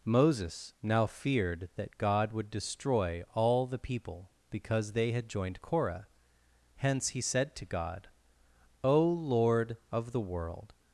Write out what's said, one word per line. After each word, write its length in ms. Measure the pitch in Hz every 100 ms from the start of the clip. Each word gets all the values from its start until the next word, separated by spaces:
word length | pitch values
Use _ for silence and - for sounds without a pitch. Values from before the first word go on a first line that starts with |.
Moses 680 | - 117 156 127 85 - - _
now 240 | 107 113
feared 640 | 107 - 139 131 90 85 90
that 220 | - 98 -
God 360 | 104 104 107
would 180 | 110 107
destroy 760 | 107 - - 139 120 90 85 -
all 320 | 113 113 123 127
the 120 | 127
people 520 | - 120 - 85 95 _ _
because 440 | 107 - 113 107
they 180 | 110 117
had 160 | 120 117
joined 340 | 104 92 90
Korah, 460 | - 165 113 82 - _ _ _ _ _ _ -
hence 320 | 139 135 -
he 120 | 127
said 320 | - 127 147 -
to 100 | -
God: 420 | 87 82 90 - _ _ _ _ _ _ _
"O 180 | 131 151
Lord 760 | 165 170 156 117 117 117 113 113 _
of 200 | 117 117
the 80 | 120
world! 540 | 98 87 82 85 107 - _